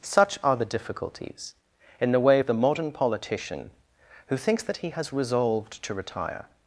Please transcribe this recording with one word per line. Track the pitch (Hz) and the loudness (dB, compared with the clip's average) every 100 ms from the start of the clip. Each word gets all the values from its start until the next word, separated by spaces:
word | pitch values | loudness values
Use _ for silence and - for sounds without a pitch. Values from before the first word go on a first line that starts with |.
Such | - - 202 - | 4 4 4 2
are | 143 | 0
the | 123 | 0
difficulties | 110 117 - - 87 - - - - _ _ _ - - | 0 -4 -6 -8 -8 -8 -14 -12 -16 _ _ _ -20 -2
in | 123 | 2
the | 123 | 6
way | 135 139 | 6 6
of | 131 | 4
the | |
modern | 113 127 151 156 | 2 2 2 -4
politician | - 127 107 - 101 - 73 58 _ _ _ _ - - | 0 0 0 -4 -6 -4 -10 -10 _ _ _ _ -20 -6
who | 131 | -2
thinks | - 226 | 0 0
that | - 196 | -2 -6
he | 170 | -6
has | 165 156 | -6 -4
resolved | 139 123 123 120 110 107 - | -4 0 2 2 0 -4 -12
to | - | -8
retire. | 98 - 101 80 - - _ | -8 -8 -6 -6 -6 -14 _